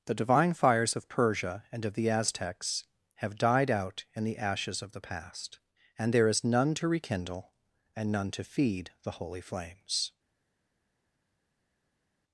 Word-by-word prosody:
The - - -2
divine 145 +10 +5
fires 115 -7 +5
of - - -7
Persia 100 -5 +1
and 115 -1 -6
of 105 - -3
the 115 +1 +1
Aztecs 110 -1 -1 0.3
have 105 -1 -6
died 120 +5 +4
out 95 -5 -1
in 110 - -4
the 110 0 -3
ashes 100 -1 -2
of - - -13
the - - -12
past, - - -10 0.4
and 110 +1 0
there 115 -2 +6
is 110 -1 +3
none 125 +5 +4
to 165 +2 -1
rekindle, 95 - -3 0.4
and 110 -1 -3
none 100 -2 -1
to - - -6
feed 105 - -1
the - - -5
holy 90 0 -9
flames. 95 +1 -3
110 Hz, 150 wpm, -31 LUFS, 100-120 Hz, 0.4 s, there